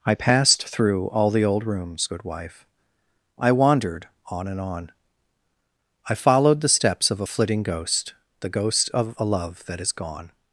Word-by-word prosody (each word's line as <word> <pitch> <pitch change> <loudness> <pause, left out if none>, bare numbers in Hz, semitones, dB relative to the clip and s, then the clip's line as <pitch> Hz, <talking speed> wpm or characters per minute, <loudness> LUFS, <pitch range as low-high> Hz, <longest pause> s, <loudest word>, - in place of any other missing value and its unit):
I 110 - +1
passed 130 +5 +5
through 100 -4 -1
all 105 -1 +1
the 105 0 +1
old 105 +1 0
rooms, 90 -7 -4
good - - -10
wife; - - -12 0.7
I 125 0 +2
wandered 125 - +2 0.2
on 90 +1 -7
and 95 0 -8
on; 85 -3 -10 1.1
I - - -2
followed 150 +3 +4
the 145 -2 +2
steps - - +3
of 110 - -4
a 100 - -5
flitting 110 +1 -2
ghost, 85 -4 -3 0.3
The - - -8
ghost 110 +2 0
of 115 -2 -3
a 110 - -3
love 90 -5 -5
that 90 0 -10
is 90 - -1
gone. 80 +1 -12
105 Hz, 170 wpm, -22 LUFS, 90-115 Hz, 1.1 s, passed